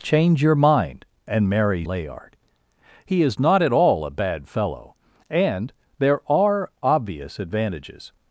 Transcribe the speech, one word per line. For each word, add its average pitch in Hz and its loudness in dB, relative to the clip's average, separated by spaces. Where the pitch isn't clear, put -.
"Change 160 2
your 156 4
mind 143 2
and 107 0
marry 101 0
Layard. 80 -10
He 185 0
is 131 0
not 170 2
at 151 2
all 120 2
a 73 -6
bad 80 -6
fellow, 78 -6
and, 135 -2
there 143 2
are 196 0
obvious 101 -2
advantages." 95 -6